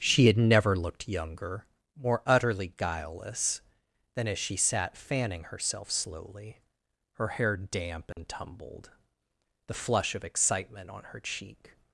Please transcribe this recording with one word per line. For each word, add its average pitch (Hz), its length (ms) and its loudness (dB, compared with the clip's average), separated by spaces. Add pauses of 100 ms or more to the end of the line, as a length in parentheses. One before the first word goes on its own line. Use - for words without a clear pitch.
She - 220 8
had 107 120 10
never 110 380 8
looked 85 320 -6
younger, 87 600 -8 (280)
more 123 300 0
utterly 113 520 4
guileless, 85 840 -4 (540)
than 117 120 -2
as 98 120 -2
she - 160 -4
sat - 420 0
fanning 107 460 -4
herself - 480 -6
slowly, 98 680 -8 (560)
her 110 140 -4
hair 110 280 0
damp 85 540 -6
and - 180 -12
tumbled, - 640 -14 (760)
the - 80 -6
flush - 400 0
of 101 80 -8
excitement 98 680 -2
on 101 240 -16
her 104 80 -14
cheek. - 540 -12 (200)